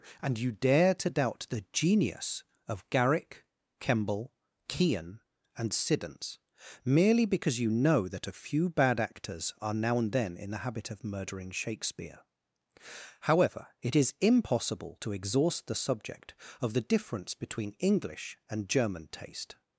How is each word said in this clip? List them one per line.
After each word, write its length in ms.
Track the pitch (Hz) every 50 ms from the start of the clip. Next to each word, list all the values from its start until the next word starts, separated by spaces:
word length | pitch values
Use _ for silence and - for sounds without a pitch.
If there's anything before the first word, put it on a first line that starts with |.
| - - - -
And 180 | - 139 123 110
you 120 | 123 127
dare 420 | 107 - - 127 135 151 180 190 180
to 140 | - - 180
doubt 380 | 139 147 135 117 - - - _
the 160 | 127 113 98 _ -
genius 720 | - 151 170 208 214 160 95 - - - - - - - _ _ _ _
of 200 | - 110 95 _ _
Garrick, 560 | - 131 123 127 147 165 - _ - - _ _ _ _ _ _ _ _
Kemble, 540 | - - 123 110 104 104 104 101 120 - _ _ _ _ _ _ _
Kean, 520 | - - - 180 170 117 85 80 85 104 113 _ _ _ _ _ _ _
and 160 | - 117 107 -
Siddons, 640 | - - - 160 98 87 82 69 - - - - _ _ _ _ _ - - - - _
merely 400 | 127 135 160 185 214 226 233 233
because 340 | 202 196 - - 165 120 120
you 100 | 120 110
know 380 | 110 117 131 156 160 123 92
that 200 | 90 95 92 -
a 60 | - -
few 360 | - - - - 151 170 185
bad 300 | 160 - 139 127 120 113
actors 540 | 110 - - - - - 92 82 85 - - _
are 120 | 107 107 107
now 240 | 110 110 117 120
and 140 | 120 117 104
then 260 | 98 131 113 92 87
in 140 | - 101 98
the 120 | 107 101 104
habit 280 | 123 110 110 - -
of 120 | 110 - -
murdering 480 | 107 98 98 95 90 98 95 92 92
Shakespeare. 680 | 90 - - 117 110 - - - - - 90 78 73 - _ _ _ _ _ _ _ _ _ _ _ - - - - - - - - _
However, 540 | - - 156 170 160 107 - - - - _ _
it 140 | - 117 -
is 200 | 151 135 - - _
impossible 760 | - 214 247 247 - - 127 117 - - 110 92 - 82 - _
to 100 | - 113
exhaust 560 | 101 95 92 98 104 135 151 170 - - _
the 80 | - 113
subject 580 | - - - 127 107 - - - - - - - _ - - - -
of 120 | - 113 107
the 80 | 131
difference 520 | 113 _ 220 214 - - 127 101 87 - -
between 420 | _ 127 - - - 107 101 - _
English 580 | - 190 208 175 - 82 78 - - - - _ _ _
and 200 | 110 107 101 92
German 380 | - 139 120 107 92 82 78
taste. 480 | - - - - - - - - _ - _ _ _ _